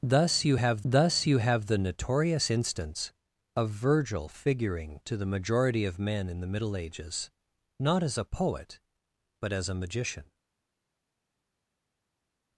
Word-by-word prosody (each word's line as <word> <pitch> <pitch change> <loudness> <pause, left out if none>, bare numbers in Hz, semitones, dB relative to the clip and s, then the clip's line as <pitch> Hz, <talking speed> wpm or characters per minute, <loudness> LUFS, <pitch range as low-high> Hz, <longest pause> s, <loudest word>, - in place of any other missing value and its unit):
Thus 140 +6 +5
you 145 -3 +5
have 120 -4 +2
thus 145 +6 +5
you 145 -4 +5
have 120 -3 +2
the 110 - +3
notorious 130 - +1
instance 95 -7 -2 0.4
of 115 -2 +1
Virgil 115 - +1
figuring 90 - -3
to 115 - -4
the 100 -2 -4
majority 115 +4 +1
of 95 -1 -4
men 100 -2 -2
in 90 0 -7
the 90 - -7
middle 105 +1 -3
ages 85 -1 -6 0.5
not 165 +7 +2
as 150 -8 -1
a - - -1
poet - - -4 0.6
but 105 -1 -4
as 95 -1 -1
a 95 - -4
magician. 90 +7 -5
110 Hz, 140 wpm, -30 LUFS, 95-130 Hz, 0.6 s, Thus